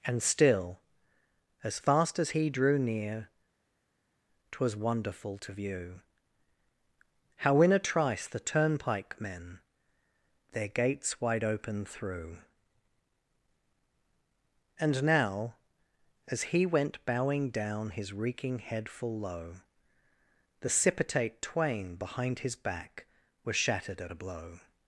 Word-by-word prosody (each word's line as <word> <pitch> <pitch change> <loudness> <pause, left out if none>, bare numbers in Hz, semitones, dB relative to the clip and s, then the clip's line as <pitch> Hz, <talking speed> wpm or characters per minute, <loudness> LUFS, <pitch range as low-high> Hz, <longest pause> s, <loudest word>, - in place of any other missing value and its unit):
And 120 -2 -1
still, 95 - +5 0.8
as - - -3
fast 160 +4 +4
as 165 -4 +1
he 155 -1 +1
drew 140 +1 +4
near, 110 -3 -3 1.2
'Twas 120 -5 -1
wonderful 105 -3 -3
to 100 - -11
view, 95 -3 -8 1.3
How 140 +3 +6
in 180 +3 +9
a 195 - +7
trice 155 - +1
the - - -7
turnpike 150 -10 0
men 90 -3 -10 0.9
Their 105 -2 -3
gates 125 +6 0
wide 115 -2 0
open 110 -1 -3
threw. 85 -5 -9 2.4
And 145 -4 +2
now, 120 -8 +3 0.7
as - - -2
he 175 +2 +3
went 150 -4 +1
bowing 135 +3 +1
down 110 -1 -4
His 100 -2 -8
reeking 125 +4 -4
head 110 0 -6
full 115 -2 -6
low, 85 -3 -8 1.0
The - - -3
cipitate 115 -1 +3
twain 110 - -2
behind 125 +5 -4
his 130 -4 -3
back 100 -8 -8 0.4
Were - - -3
shattered - - 0
at - - -9
a - - -10
blow. 85 -2 -11
115 Hz, 115 wpm, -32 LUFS, 100-135 Hz, 2.4 s, in